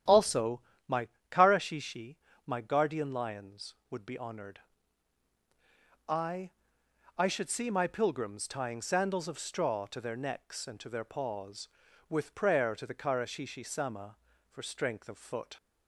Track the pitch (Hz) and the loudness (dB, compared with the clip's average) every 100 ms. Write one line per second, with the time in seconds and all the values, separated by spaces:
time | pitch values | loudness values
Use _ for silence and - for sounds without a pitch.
0 | - 208 202 127 113 123 _ _ - 127 | 10 8 8 0 0 -4 _ _ -2 -2
1 | 117 _ _ 180 185 202 - 151 - 123 | -2 _ _ 8 8 8 2 -8 -8 -10
2 | 113 151 _ _ - 123 113 143 151 156 | -14 -16 _ _ -6 -6 2 2 4 0
3 | 143 127 117 104 98 101 - - _ 123 | -2 -2 -4 -6 -12 -16 -16 -18 _ -10
4 | 101 127 117 110 101 95 _ _ _ _ | -8 -10 -8 -10 -14 -16 _ _ _ _
5 | _ _ _ _ _ _ _ _ _ _ | _ _ _ _ _ _ _ _ _ _
6 | - 156 165 180 185 _ _ _ _ _ | -4 -2 -2 -6 -10 _ _ _ _ _
7 | - - 185 - 180 - 240 190 175 - | -12 0 2 2 -4 -2 0 2 0 2
8 | 214 131 107 104 - 139 123 117 - 185 | 0 0 -6 -6 -8 -4 -4 -4 0 2
9 | 196 190 165 147 - - 151 107 101 127 | 2 0 -4 -8 -8 0 0 0 -4 -6
10 | 117 117 139 - _ - - 107 117 117 | -6 -4 -6 -6 _ -12 -10 -12 -8 -6
11 | 110 147 127 104 98 104 - _ _ - | -6 -6 -4 -6 -8 -12 -16 _ _ -20
12 | _ 120 - - 208 151 117 107 - 120 | _ -4 -4 0 4 4 2 -2 -8 -4
13 | 143 127 117 - 135 - 117 - 139 101 | -2 0 -2 -8 -10 -10 -8 -4 -4 -6
14 | 101 - _ _ _ - - - 135 107 | -12 -18 _ _ _ -14 -12 -2 -2 -2
15 | - 107 - 120 - - _ _ | -12 -16 -8 -8 -8 -18 _ _